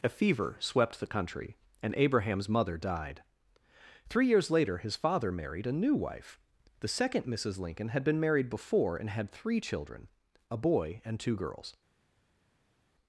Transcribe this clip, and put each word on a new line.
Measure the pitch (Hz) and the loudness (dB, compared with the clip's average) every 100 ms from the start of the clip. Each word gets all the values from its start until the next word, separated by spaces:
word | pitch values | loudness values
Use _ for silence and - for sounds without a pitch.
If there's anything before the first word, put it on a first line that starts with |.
A | - | -2
fever | - 208 127 78 - | 2 2 2 -2 -4
swept | - 131 113 - | 0 2 2 0
the | - | -4
country, | 107 87 - - - _ _ | -2 -2 -6 -10 -14 _ _
and | 113 | -4
Abraham's | - 143 131 104 98 98 | 2 4 4 2 -2 2
mother | 117 95 | 2 2
died. | 82 98 82 76 - _ _ _ _ _ - - - - | -2 -4 -4 -6 -12 _ _ _ _ _ -20 -20 -20 -2
Three | 226 | 2
years | 254 214 165 | 6 6 6
later | 160 143 87 | 4 4 0
his | 110 | -4
father | - 156 185 107 | -2 0 2 0
married | 90 71 80 107 | -2 -4 -4 -2
a | |
new | 147 247 | 0 2
wife. | 254 85 60 - - _ _ _ _ | 2 0 -6 -14 -20 _ _ _ _
The | 107 | -4
second | - 254 185 127 | 0 0 0 -2
Missus | 113 110 92 | -2 -4 -4
Lincoln | 87 80 110 | -6 -4 -2
had | 123 | 0
been | 139 156 | 2 2
married | 160 147 123 | 4 2 2
before | 110 - 208 101 85 | -4 0 2 2 0
and | 107 | -4
had | 104 104 | -4 -4
three | - 220 226 | -6 -2 -2
children, | - 85 71 57 - _ _ _ _ | -2 -6 -6 -12 -16 _ _ _ _
a | 117 | -2
boy | 151 143 80 104 | 2 2 0 -6
and | 113 110 | -8 -4
two | - | -2
girls. | 117 85 - - - _ _ _ _ _ _ _ _ _ _ _ _ | -2 -4 -8 -14 -18 _ _ _ _ _ _ _ _ _ _ _ _